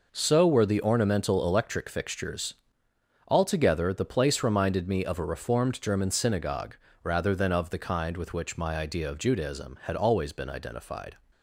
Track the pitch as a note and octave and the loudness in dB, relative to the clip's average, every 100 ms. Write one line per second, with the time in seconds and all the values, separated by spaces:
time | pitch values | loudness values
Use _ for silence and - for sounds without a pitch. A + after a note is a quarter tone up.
0 | _ - - D3+ F3+ C3 G#2 G#2 G#2+ A#2 | _ -6 4 6 6 6 4 4 2 2
1 | G2+ G2+ - F#2+ F2 G2 - - - - | 4 2 2 2 4 2 0 -6 -4 -8
2 | - - - - - - _ _ _ _ | -6 -8 -8 -6 -10 -10 _ _ _ _
3 | _ _ - D#3+ F#3+ F3+ A2 D#2+ F2 F#2+ | _ _ 2 2 4 4 4 4 0 -2
4 | F#2+ - C3+ - A#2+ G#2 G2 F#2+ F2 F#2+ | -2 2 2 2 0 2 2 0 0 -2
5 | F#2 F2 E2 E2 - A#2+ B2+ A#2+ - G2 | -2 -4 -4 -6 -2 0 0 -2 -2 0
6 | F#2+ - A#2+ F#2 D2 C#2+ - - _ _ | 0 0 0 0 -4 -6 -8 -14 _ _
7 | F2 E2+ F#2 F#2 F#2+ F2 E2+ F#2 - F2 | -2 0 2 2 2 2 -2 -6 -4 -2
8 | E2 F2+ E2+ E2+ D#2+ - E2 D#2 D#2 E2+ | -2 -4 -6 -6 -6 -4 -4 -4 -4 -4
9 | D2 D2 A#2+ A#2 D2 C#2+ B1+ C2+ - E2 | -4 -2 0 0 -2 -8 -12 -12 -8 -2
10 | G#2+ G#2+ D2 - C2 C2+ A#1+ A#1 - G1+ | 2 2 -2 -6 -8 -8 -10 -12 -10 -12
11 | G1+ - _ _ | -12 -18 _ _